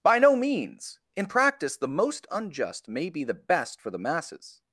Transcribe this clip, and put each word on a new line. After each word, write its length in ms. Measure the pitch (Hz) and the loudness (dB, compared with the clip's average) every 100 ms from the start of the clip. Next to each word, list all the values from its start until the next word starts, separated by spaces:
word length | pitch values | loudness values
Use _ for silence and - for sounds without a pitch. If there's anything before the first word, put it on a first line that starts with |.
By 140 | 208 240 | 4 6
no 180 | 277 | 6
means. 640 | 262 269 240 98 - - - _ | 6 0 -2 -4 -10 -18 -20 _
In 120 | - 98 | -8 -2
practice 500 | - 139 277 143 - | 2 2 2 -8 -4
the 100 | 131 | -4
most 380 | 143 262 294 - | 0 -2 -2 -8
unjust 560 | 196 214 135 95 - - | -8 -8 -6 -6 -6 -10
may 240 | 117 180 | -6 -6
be 120 | 156 | -6
the 120 | 123 | -6
best 460 | 95 - 175 - - | -6 0 0 0 -10
for 120 | 110 | -10
the 80 | 90 | -6
masses. 640 | 113 165 - - - - _ | -4 -4 -6 -18 -20 -20 _